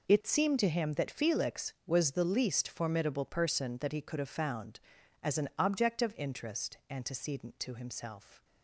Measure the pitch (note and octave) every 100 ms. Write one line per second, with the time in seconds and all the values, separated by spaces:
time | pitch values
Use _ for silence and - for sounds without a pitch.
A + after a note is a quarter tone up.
0 | - G3+ - - D4+ C4+ F#3+ E3 D3+ D3+
1 | - - D#4 C4+ B2+ - - - - E3+
2 | D3+ F3 F3 G#3 A#3 - - - E3 E3
3 | D3+ C#3 C#3 E3+ E3 - B2+ B2 C#3+ D3+
4 | - D3+ C#3 - D3+ A#2 G#2+ - - -
5 | - _ D3+ D#3 C#3+ - F3+ G3 A#3 A3+
6 | A3+ - C#3+ B2+ A#2 G2+ - - _ C3+
7 | A#2+ C3+ - C#3 A#2+ - - A#2 B2 -
8 | A#2 G2+ - - _ _